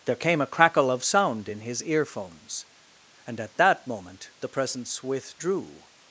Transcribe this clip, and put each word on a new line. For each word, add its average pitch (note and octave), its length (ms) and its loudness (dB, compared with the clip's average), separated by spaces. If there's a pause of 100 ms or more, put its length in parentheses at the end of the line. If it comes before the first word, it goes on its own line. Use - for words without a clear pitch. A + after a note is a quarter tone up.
There B2 100 0
came E3 260 2
a C3+ 60 0
crackle E3 420 6
of B2+ 140 0
sound C3 440 2
in G#2+ 120 -8
his A#2 240 -8
earphones A2+ 800 -4 (640)
and A#2 120 -8
at G#2+ 180 -8
that F3 280 4
moment F#2+ 540 -8
the C3 100 -6
Presence B2+ 540 -4
withdrew. C3 800 -6 (240)